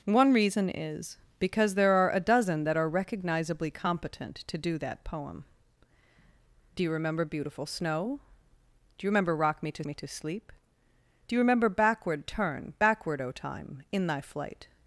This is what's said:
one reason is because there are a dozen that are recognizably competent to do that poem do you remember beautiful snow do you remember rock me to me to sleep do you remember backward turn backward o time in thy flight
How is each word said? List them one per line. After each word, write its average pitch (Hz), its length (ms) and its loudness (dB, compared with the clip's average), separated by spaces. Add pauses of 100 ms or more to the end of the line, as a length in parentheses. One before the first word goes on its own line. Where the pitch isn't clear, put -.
one 262 280 6
reason 202 360 4
is - 480 -8 (220)
because 202 360 0
there 196 180 6
are 185 180 6
a 190 80 0
dozen 185 440 2
that 156 140 0
are 160 120 0
recognizably 165 800 -2
competent - 680 -6 (100)
to - 100 -8
do 165 220 -4
that 143 240 -8
poem 143 420 -10 (1300)
do 185 80 -2
you 165 80 0
remember 160 320 -2
beautiful 151 440 -6
snow 180 520 -4 (800)
do - 80 -10
you 202 60 2
remember 185 240 2
rock 156 260 0
me 156 120 -4
to 160 100 -10
me 147 120 -6
to - 120 -12
sleep - 440 -8 (760)
do - 80 -2
you 240 40 4
remember 240 300 4
backward 196 580 2
turn 151 500 -4
backward 208 420 2
o 127 120 -6
time 139 500 -10 (100)
in 190 140 0
thy 147 160 -2
flight - 460 -10 (200)